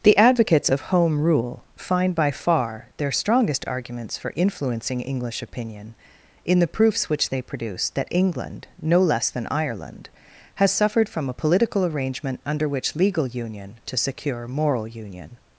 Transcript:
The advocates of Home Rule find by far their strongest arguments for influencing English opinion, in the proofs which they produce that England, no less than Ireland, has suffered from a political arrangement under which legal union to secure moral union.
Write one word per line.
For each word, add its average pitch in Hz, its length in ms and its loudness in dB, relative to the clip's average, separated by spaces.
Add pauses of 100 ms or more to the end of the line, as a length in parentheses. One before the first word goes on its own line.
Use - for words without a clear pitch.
The 202 140 8
advocates 226 520 4
of - 120 2
Home 165 400 2
Rule 135 420 0 (140)
find 185 380 0
by 147 160 2
far 120 560 -2 (100)
their 143 140 -2
strongest 208 560 0
arguments 120 500 -6
for - 180 -6
influencing 127 680 0
English 123 420 -6
opinion, 113 500 -10 (500)
in 180 140 4
the 175 160 2
proofs 220 340 2
which - 220 -2
they 131 140 -2
produce 117 480 -6
that - 180 -2
England, 160 560 0 (160)
no 160 160 4
less 156 320 2
than 117 220 -4
Ireland, 120 580 -4 (460)
has 196 160 4
suffered 214 360 2
from 143 220 -4
a 123 60 -6
political 190 500 2
arrangement 135 640 -4
under 151 200 0
which 139 280 -4
legal 170 320 2
union 110 580 -8
to - 100 -8
secure 120 520 -4
moral 131 400 0
union. 113 500 -12 (200)